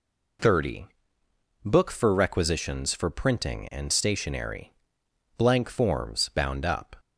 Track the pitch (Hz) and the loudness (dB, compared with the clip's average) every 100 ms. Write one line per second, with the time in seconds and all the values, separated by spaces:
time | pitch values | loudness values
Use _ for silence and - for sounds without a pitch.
0 | _ _ _ _ 117 87 71 52 - _ | _ _ _ _ 4 4 0 -8 -14 _
1 | _ _ _ _ _ _ 104 160 185 - | _ _ _ _ _ _ 2 2 2 2
2 | 113 95 92 - 82 80 - 67 69 - | 2 4 2 2 0 0 -2 -4 -4 -2
3 | 85 - 135 123 - 55 - 69 71 - | -4 -2 -2 -2 -4 -8 -10 -8 -2 0
4 | 104 101 - 67 55 50 - _ _ _ | 0 -2 -4 -6 -6 -10 -14 _ _ _
5 | _ _ _ - 117 127 117 - 113 67 | _ _ _ 2 4 4 0 0 0 0
6 | 58 55 - - 69 67 80 - - - | -2 -2 -2 0 -2 -2 -2 -2 -6 -20
7 | _ | _